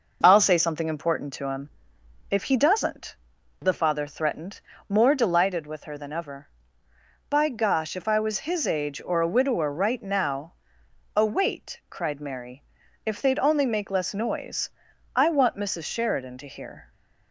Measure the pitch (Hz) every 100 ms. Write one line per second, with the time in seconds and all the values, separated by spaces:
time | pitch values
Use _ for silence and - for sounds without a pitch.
0 | _ _ 175 208 202 175 165 156 160 151
1 | 170 160 143 - 139 135 143 - - _
2 | - - - 202 - 262 294 427 185 -
3 | - - _ _ _ _ 180 170 160 147
4 | 147 - 156 - 175 - - - _ 196
5 | 240 285 214 170 196 180 147 151 - 147
6 | 143 156 147 139 - _ _ _ _ _
7 | _ _ _ 294 302 226 214 165 160 190
8 | 214 214 214 208 - 349 247 156 147 143
9 | - 170 170 214 262 208 147 147 202 240
10 | 190 196 156 139 160 _ _ _ _ -
11 | _ - 214 254 359 - - - _ -
12 | 165 143 147 131 123 123 _ _ _ _
13 | - 208 269 262 285 302 269 214 196 190
14 | 180 196 233 156 - - - _ _ _
15 | _ - 311 294 247 190 202 175 160 -
16 | 226 147 127 127 143 - 131 156 - _
17 | _ _ _